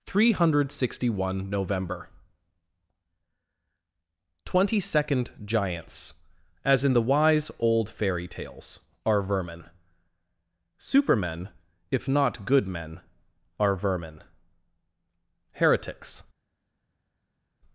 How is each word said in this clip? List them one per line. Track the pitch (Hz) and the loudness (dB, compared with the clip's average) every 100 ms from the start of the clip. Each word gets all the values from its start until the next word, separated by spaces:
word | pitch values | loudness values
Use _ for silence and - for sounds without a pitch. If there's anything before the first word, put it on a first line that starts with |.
Three | - 202 233 | -2 0 2
hundred | 175 170 147 139 | 2 2 2 0
sixty | - 127 - 123 101 | -2 -4 -2 -2 0
one | 95 95 98 | -2 -2 -2
NOVEMBER | 101 92 95 92 90 - - - _ _ _ _ _ _ _ _ _ _ _ _ _ _ _ _ _ _ _ _ _ | -4 -2 -2 -4 -8 -12 -20 -20 _ _ _ _ _ _ _ _ _ _ _ _ _ _ _ _ _ _ _ _ _
Twenty | - 180 196 214 - | -2 0 2 0 0
second | 151 143 127 123 - | 0 0 -2 -2 -8
GIANTS, | 98 110 98 85 - - - - - - _ _ | -2 0 0 -4 -6 -6 -6 -10 -20 -20 _ _
as | 135 135 | 0 2
in | 135 | 4
the | 120 | 2
wise | 113 143 156 156 147 - | 4 4 4 2 -2 0
old | 117 113 110 | 2 2 0
fairy | - 101 87 87 | -2 -2 -2 -6
tales, | - 73 65 - - _ _ | -10 -10 -8 -6 -6 _ _
are | 113 104 | 0 0
vermin. | 95 98 87 85 - _ _ _ _ _ _ _ _ _ _ _ | 2 -2 -2 -10 -16 _ _ _ _ _ _ _ _ _ _ _
Supermen, | - 269 277 117 90 82 92 - _ _ _ | 2 2 4 2 0 -4 -10 -12 _ _ _
if | 127 - | -4 0
not | 143 135 - | 0 0 -2
good | 98 135 95 | 2 2 2
men, | 85 80 82 _ _ _ _ _ - | -6 -8 -12 _ _ _ _ _ 0
are | 104 95 | 0 2
vermin. | 98 90 80 78 - _ _ _ _ _ _ _ _ _ _ _ _ | 0 0 -4 -14 -20 _ _ _ _ _ _ _ _ _ _ _ _
'Heretics.' | - 165 123 - - - - - _ _ _ _ _ _ _ _ _ _ _ _ _ - | 0 2 2 -2 -10 -10 -12 -14 _ _ _ _ _ _ _ _ _ _ _ _ _ -20